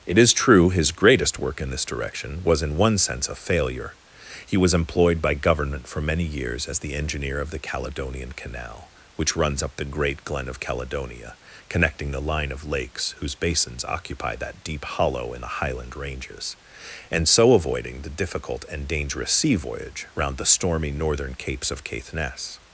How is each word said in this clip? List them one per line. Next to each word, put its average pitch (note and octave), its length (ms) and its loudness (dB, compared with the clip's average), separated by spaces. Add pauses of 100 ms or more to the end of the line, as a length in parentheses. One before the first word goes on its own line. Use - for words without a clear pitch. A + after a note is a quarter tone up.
It F2+ 140 4
is A#2 160 10
true, F#2 380 8
his D#2+ 200 2
greatest G#2 460 6
work C#2 240 -6
in C#2 80 -4
this B1+ 160 -4
direction C2 580 -8
was E2 200 4
in D2+ 120 -2
one G#2 220 4
sense C2+ 320 0
a - 60 -8
failure. C2+ 640 -2 (500)
He G2 100 2
was F2+ 160 6
employed E2+ 480 4
by D2 140 2
Government C#2+ 500 0
for - 160 -6
many D#2+ 240 0
years C2 400 -6
as C#2 140 -4
the C#2 160 -6
engineer C#2+ 440 -4
of D2+ 120 -6
the E2+ 80 -8
Caledonian C2 720 -8
Canal, A#1 600 -14 (240)
which - 200 -2
runs D2 260 0
up D2 140 -6
the D2 100 -6
Great C#2+ 400 -4
Glen C#2 220 -4
of B1+ 120 -10
Caledonia, B1 760 -8 (320)
connecting D#2 400 0
the C2+ 120 -6
line D2+ 300 -4
of C#2+ 140 -10
lakes C#2 540 -6
whose D2 160 -6
basins E2 500 -2
occupy - 520 -6
that - 260 -12
deep D2+ 220 -8
hollow B1+ 480 -2
in B1 100 -10
the - 180 -8
Highland B1 340 -6
ranges, C2 600 -10 (540)
and E2 180 2
so A#2 240 8
avoiding B1+ 480 2
the C2+ 100 -10
difficult C#2+ 640 -4
and C#2+ 160 -6
dangerous C#2+ 440 -2
sea D3 240 4
voyage B1 600 -6
round C#2+ 220 -2
the E2 80 -4
stormy D#2+ 460 2
northern D2 420 -2
capes - 360 -4
of - 140 -8
Caithness. - 760 -8 (140)